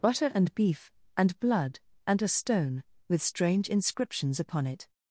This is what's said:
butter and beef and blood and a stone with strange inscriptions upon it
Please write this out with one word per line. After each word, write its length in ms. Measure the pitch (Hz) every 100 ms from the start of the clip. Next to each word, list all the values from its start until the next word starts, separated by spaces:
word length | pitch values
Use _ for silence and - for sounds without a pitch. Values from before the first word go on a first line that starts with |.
butter 300 | 220 247 294
and 180 | 202 180
beef 360 | - 208 151 - _ -
and 240 | - 190 180
blood 400 | 240 214 135 - _ - -
and 160 | 196
a 40 | 208
stone 560 | - - 214 139 131 - - -
with 140 | 170
strange 480 | - - 175 190 196
inscriptions 680 | 208 - - 254 - 139 135
upon 260 | 165 160
it 220 | 131 131 - _ _